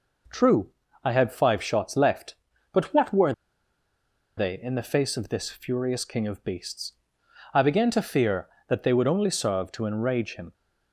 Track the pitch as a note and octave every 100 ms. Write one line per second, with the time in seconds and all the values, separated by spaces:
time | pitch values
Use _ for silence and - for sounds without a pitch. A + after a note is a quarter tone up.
0 | _ _ _ - B3 D3 F#2 _ _ _
1 | C3+ B2 A#2+ - C3 G#2 - A2 F#2 C3+
2 | C3+ - - - _ _ _ F#3+ - D4
3 | C4 G3 E3 B2+ _ _ _ _ _ _
4 | _ _ _ - F#2+ F#2 B2 B2+ - D3
5 | C#3 - G#2 A2+ - - - B2 B2+ B2+
6 | - A#2+ G#2+ G2 - F2+ - - - _
7 | _ _ _ - - C#3 C3+ F3+ A#3+ A3+
8 | - D3 A2+ F#2 - _ _ B2 C3 B2
9 | B2+ F#3 G#3 - A2 F#2+ F2+ - G#2+ G#2+
10 | B2 B2 A2 - E2+ _ _ _ _